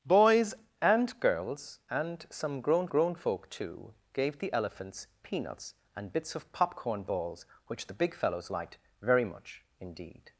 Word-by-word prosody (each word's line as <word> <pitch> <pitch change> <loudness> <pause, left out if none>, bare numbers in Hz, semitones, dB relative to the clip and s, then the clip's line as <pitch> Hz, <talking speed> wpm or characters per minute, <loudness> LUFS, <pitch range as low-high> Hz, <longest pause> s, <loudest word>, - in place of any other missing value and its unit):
Boys 220 +3 +8 0.3
and 230 +3 +5
girls, - - 0
and 165 +1 -3
some 145 -3 -4
grown 165 +8 +3
grown 170 +2 +3
folk, 170 - -3
too, 115 -1 -9 0.2
gave 140 +2 -1
the - - -4
elephants 100 -4 -3 0.2
peanuts - - -6 0.2
and 100 -1 -9
bits 160 0 -3
of 160 - -9
popcorn 120 - 0
balls 85 -2 -4 0.2
which - - -6
the - - -12
big 170 0 0
fellows 85 0 -2
liked - - -6 0.2
very 125 +2 +6
much, 85 -6 -11 0.2
indeed. 90 -3 -14
150 Hz, 150 wpm, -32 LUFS, 110-175 Hz, 0.3 s, Boys